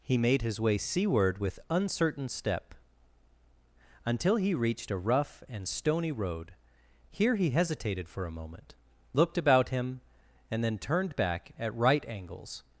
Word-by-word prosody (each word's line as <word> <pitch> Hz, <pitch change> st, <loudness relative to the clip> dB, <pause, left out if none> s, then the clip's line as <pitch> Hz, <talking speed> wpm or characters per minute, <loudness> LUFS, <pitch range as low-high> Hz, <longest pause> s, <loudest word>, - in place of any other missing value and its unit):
He 130 Hz, -, +2 dB
made 120 Hz, +3 st, +4 dB
his 115 Hz, -2 st, -3 dB
way 110 Hz, -2 st, +3 dB
seaward 105 Hz, -, +2 dB
with 100 Hz, -2 st, -4 dB
uncertain 165 Hz, -6 st, 0 dB
step -, -, -4 dB, 1.3 s
until 120 Hz, -, +2 dB
he 195 Hz, -3 st, +1 dB
reached 115 Hz, -6 st, -1 dB
a 100 Hz, -, -1 dB
rough 125 Hz, +10 st, 0 dB
and 105 Hz, -7 st, -8 dB
stony 155 Hz, -, 0 dB
road; 90 Hz, -, -5 dB, 0.6 s
here 230 Hz, +4 st, +3 dB
he 180 Hz, -8 st, +1 dB
hesitated 120 Hz, -, -1 dB
for 95 Hz, +1 st, -6 dB
a 85 Hz, -, -7 dB
moment, 80 Hz, 0 st, -13 dB, 0.4 s
looked 165 Hz, +6 st, +3 dB
about 135 Hz, -6 st, +6 dB
him, 130 Hz, 0 st, -3 dB, 0.5 s
and 115 Hz, +1 st, -2 dB
then 115 Hz, -1 st, 0 dB
turned 175 Hz, -, -1 dB
back 90 Hz, 0 st, -1 dB
at 115 Hz, -2 st, -4 dB
right 130 Hz, +5 st, +4 dB
angles. 100 Hz, -6 st, -10 dB
120 Hz, 150 wpm, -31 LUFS, 100-160 Hz, 1.3 s, about